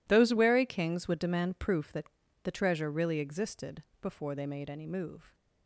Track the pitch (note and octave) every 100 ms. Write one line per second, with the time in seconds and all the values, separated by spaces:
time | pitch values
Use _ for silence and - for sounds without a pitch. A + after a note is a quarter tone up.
0 | - G#3 A#3 A3+ A3+ B3 B3+ - E3 F3
1 | - E3+ F3 F3 F3 F#3 - F3 D3 D#3+
2 | - _ _ _ - - F#3+ D#3+ D#3 D3
3 | E3+ D#3 C#3+ D3+ A3 - C#3 D#3+ - _
4 | F#3+ - D3 C#3+ C#3+ C#3+ C#3+ D3 D#3 F#3
5 | E3 - - _ _ _